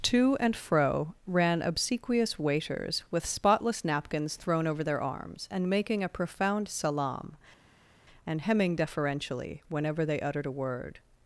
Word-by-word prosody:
To 255 +2 +6
and 235 -1 +3
fro 155 0 +2
ran 170 -2 +4
obsequious 230 +7 +1
waiters, 150 +2 -1
with 170 -1 0
spotless 215 +1 +3
napkins 150 0 -1
thrown 165 0 0
over 155 0 -1
their 150 -2 0
arms, 135 -2 -6
and 185 -1 -1
making 205 +1 +1
a 180 - -1
profound 195 +4 -1
salaam, 145 -4 -2 0.9
and 160 0 -3
hemming 195 -1 +2
deferentially, 145 -3 -3
whenever 155 +1 -1
they 150 -3 0
uttered 145 +1 -3
a 135 - -3
word. 130 -2 -6
160 Hz, 140 wpm, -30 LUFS, 150-195 Hz, 0.9 s, To